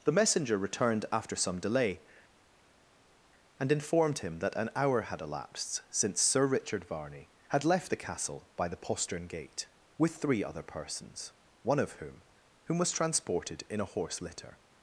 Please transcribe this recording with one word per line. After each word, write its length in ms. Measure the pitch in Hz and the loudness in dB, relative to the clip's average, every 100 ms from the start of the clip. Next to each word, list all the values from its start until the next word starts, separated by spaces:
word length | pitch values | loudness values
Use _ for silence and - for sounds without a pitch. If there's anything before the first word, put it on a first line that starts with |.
The 80 | - | 4
messenger 460 | 160 214 190 127 104 | 4 4 4 2 2
returned 480 | 98 - 120 110 - | 2 2 2 2 2
after 240 | 110 - | 0 0
some 240 | 92 - 90 | -2 0 0
delay, 420 | 101 123 117 87 - - - _ _ _ _ _ _ _ _ _ _ _ _ _ | 0 2 2 -2 -12 -20 -20 _ _ _ _ _ _ _ _ _ _ _ _ _
and 140 | 135 | 2
informed 460 | 151 147 165 160 143 | 2 4 4 4 2
him 220 | 92 82 | -4 -2
that 140 | 98 - | -2 0
an 140 | 113 - | -2 0
hour 260 | 139 123 | 2 2
had 200 | 95 87 | 0 -6
elapsed 600 | 78 73 - - - - - | -6 -6 -8 -10 -8 -8 -6
since 300 | - 104 - | 0 0 2
Sir 260 | - 135 135 | 2 4 4
Richard 380 | 131 - 101 | 2 0 -6
Varney 460 | - 80 73 71 - _ - | -4 -8 -8 -12 -18 _ -2
had 140 | 143 | 0
left 280 | 147 180 - | 4 2 0
the 60 | - | -6
Castle 540 | - 87 - 71 - - | -4 -6 -6 -6 -10 -4
by 140 | 87 | -4
the 80 | 85 | -4
postern 500 | - 110 - 90 87 | -4 -4 -2 -6 -6
gate 400 | 85 69 - - _ _ - | -8 -8 -12 -14 _ _ 0
with 180 | 160 - | 0 0
three 260 | 147 113 | 0 2
other 220 | 71 76 | 0 -6
persons, 680 | - 78 76 - 65 - - - _ _ | -8 -10 -8 -10 -10 -14 -16 -18 _ _
one 160 | 107 143 | 2 2
of 160 | 98 | 2
whom 280 | - 73 67 - _ _ _ - | -4 -14 -14 -20 _ _ _ -4
whom 100 | 170 | 0
was 140 | 175 | 0
transported 720 | - 165 156 - 87 - 80 - | 2 0 0 0 -2 -2 -12 -6
in 120 | 104 | -4
a 40 | 98 | -2
horse 360 | - 82 - | -2 -4 -6
litter. 380 | 85 - - - _ _ | -8 -10 -16 -18 _ _